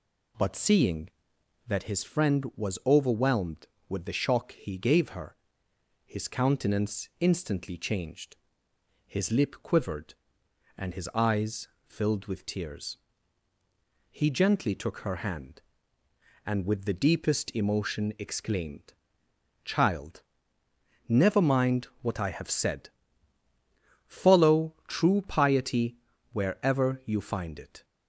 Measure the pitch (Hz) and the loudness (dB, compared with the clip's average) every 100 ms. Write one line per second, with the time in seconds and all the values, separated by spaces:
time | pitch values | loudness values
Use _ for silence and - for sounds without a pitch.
0 | _ _ _ - 101 - - 208 110 80 | _ _ _ -2 -2 0 4 4 4 0
1 | 90 _ _ _ _ _ - 98 - 101 | -8 _ _ _ _ _ -4 -4 -2 -6
2 | - 147 151 143 135 - 104 95 - 147 | -4 0 2 2 -2 -4 -4 -2 4 4
3 | 131 110 131 120 87 80 - _ _ 95 | 4 0 2 2 -2 -8 -18 _ _ -6
4 | 92 - - 123 - - - 95 113 170 | -6 -4 0 0 -2 -14 -10 -4 2 2
5 | 151 90 78 _ _ _ _ _ _ _ | 2 -8 -12 _ _ _ _ _ _ _
6 | _ 101 - - 131 139 104 101 104 - | _ -8 -8 0 0 2 0 0 0 -4
7 | - _ 180 175 - 92 - 87 - 104 | -12 _ 2 2 -2 -6 -6 -10 -4 -4
8 | 82 - - _ _ _ _ _ _ _ | -4 -12 -20 _ _ _ _ _ _ _
9 | _ - - 113 143 - - 165 - 76 | _ -6 -2 0 0 -4 0 0 0 -8
10 | - - _ _ _ _ _ - 95 92 | -10 -20 _ _ _ _ _ -8 -8 -6
11 | 87 110 113 107 107 - - _ _ - | -6 0 2 2 -2 -6 -14 _ _ -4
12 | 107 107 98 92 - 101 80 71 - - | -2 -2 -4 -8 -8 -8 -8 -10 -12 -14
13 | _ _ _ _ _ _ _ _ _ _ | _ _ _ _ _ _ _ _ _ _
14 | _ - 151 131 190 202 107 95 110 - | _ -2 0 4 2 4 0 -2 -6 -6
15 | 101 90 104 82 67 - _ _ _ _ | -8 -4 -4 -6 -10 -20 _ _ _ _
16 | _ _ _ _ - 104 92 101 101 87 | _ _ _ _ -4 -2 0 -2 -2 0
17 | 143 165 - 143 - 117 104 107 104 - | 2 2 0 -2 -2 -2 0 0 -2 -4
18 | 104 - 101 - - 101 80 71 - _ | -4 -4 -8 -6 -2 -4 -4 -10 -18 _
19 | _ _ _ _ _ _ - - 120 82 | _ _ _ _ _ _ -8 0 0 0
20 | 76 - _ _ _ _ _ _ _ _ | -10 -20 _ _ _ _ _ _ _ _
21 | - 117 196 202 160 131 127 127 - _ | 0 4 4 4 2 2 2 0 -4 _
22 | 120 - 98 - 92 - 101 71 - _ | -6 -4 -6 -6 -6 -2 -2 -4 -12 _
23 | _ _ _ _ _ _ _ _ _ _ | _ _ _ _ _ _ _ _ _ _
24 | _ - 185 185 156 160 160 _ - - | _ 2 6 8 8 4 0 _ -12 2
25 | 170 202 196 - 143 135 127 120 117 - | 2 2 0 2 4 4 2 0 0 -4
26 | _ _ _ 110 95 - 135 135 131 131 | _ _ _ -2 -2 0 -2 2 0 -2
27 | - 107 - 98 85 71 - - _ _ | -2 -4 -2 -6 -6 -10 -16 -20 _ _